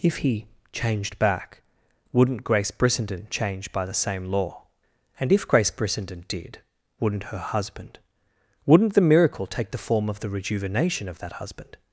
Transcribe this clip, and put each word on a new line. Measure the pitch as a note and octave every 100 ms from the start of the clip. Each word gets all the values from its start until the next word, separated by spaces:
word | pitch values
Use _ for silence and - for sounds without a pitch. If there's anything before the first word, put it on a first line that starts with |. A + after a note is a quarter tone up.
If | E3+ -
he | C#3+ A2 - _ _
"changed | - A#2 G#2+ G2 -
back," | G#2 F#2 - - _ _ _ _ _
wouldn't | B2 B2+ A#2+
Grace | - G#2+ G2
Brissenden | - B2 - G#2+ F#2 G#2
change | - G#2+ F#2+ -
by | G2
the | F#2
same | F#2+ - F#2+ F#2
law? | G2 F2 - _ _ _ _ _ _
And | C3
if | G3+ -
Grace | B2 G#2+
Brissenden | - G#2 - F#2+ F2 -
did, | F#2 - - _ _ _ _
wouldn't | A2+ G2+ -
her | F#2+
husband? | - A2 G2 - - - _ _ _ _ _ _
Wouldn't | - E3 A3
the | G3+
miracle | E3+ D#3 E3 - F#2+
take | - A2
the | A#2
form | - A2+ G#2+
of | G2+
the | G#2+
rejuvenation | G2 - G#2 F#2+ G#2 F3 - G2
of | E2
that | F2 -
husband? | G#2 - - - _